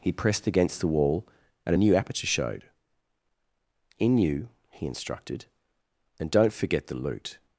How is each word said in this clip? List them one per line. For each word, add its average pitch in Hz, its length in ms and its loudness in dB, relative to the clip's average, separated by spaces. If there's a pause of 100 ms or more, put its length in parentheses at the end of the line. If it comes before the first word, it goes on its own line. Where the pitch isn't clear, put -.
He 95 100 0
pressed - 360 -2
against 90 340 2
the 90 60 0
wall, 78 400 2 (380)
and 85 100 2
a - 20 4
new 101 180 4
aperture - 340 -2
showed. 60 420 -6 (1300)
"In 123 200 4
you," 85 320 0 (220)
he - 140 -10
instructed, - 600 -8 (760)
"and 80 120 -6
don't 107 220 4
forget 78 340 -2
the 69 80 -8
loot." 64 440 -8 (180)